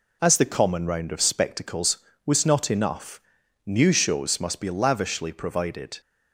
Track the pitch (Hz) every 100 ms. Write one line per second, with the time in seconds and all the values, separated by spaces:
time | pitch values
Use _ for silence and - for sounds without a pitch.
0 | _ _ 170 - 131 - 101 87 85 85
1 | 82 87 - - 85 - - 82 85 -
2 | _ _ - 147 156 147 - 104 104 71
3 | - - _ _ _ _ - 101 170 165
4 | - 73 69 - 87 - 98 90 131 120
5 | 95 - 82 - 87 87 87 78 65 -
6 | _ _ _